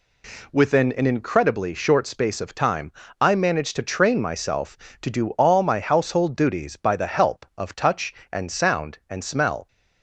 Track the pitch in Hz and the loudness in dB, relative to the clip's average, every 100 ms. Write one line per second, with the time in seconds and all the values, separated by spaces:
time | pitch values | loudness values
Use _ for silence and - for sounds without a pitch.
0 | _ _ - - - 139 139 139 127 123 | _ _ -20 -20 -4 2 4 4 4 2
1 | 131 123 - 226 190 117 92 85 - 143 | 0 0 2 4 4 0 -6 -2 2 2
2 | 113 - 117 - 92 - 131 82 76 - | 2 -2 -2 -2 -8 -2 -2 -2 -8 -16
3 | - - 160 196 180 165 143 - 120 - | -20 0 2 4 2 0 -4 -6 -6 2
4 | 196 240 95 82 - 71 69 - - - | 2 2 -2 -4 -4 -4 -6 -12 -20 -10
5 | 131 120 110 - 147 185 180 107 - 156 | -6 -2 -2 2 4 4 2 -2 2 0
6 | - 175 170 127 147 92 73 - 110 101 | 2 0 0 0 0 0 -8 -4 -2 0
7 | 87 - 165 - - - 95 - 147 175 | -2 0 0 0 -18 -10 -10 -2 -2 0
8 | - - _ 98 90 - 180 101 76 - | -8 -12 _ -8 -8 -2 -2 -2 -6 -14
9 | _ 95 - 135 139 69 - _ _ _ | _ -10 -6 -2 -2 -4 -12 _ _ _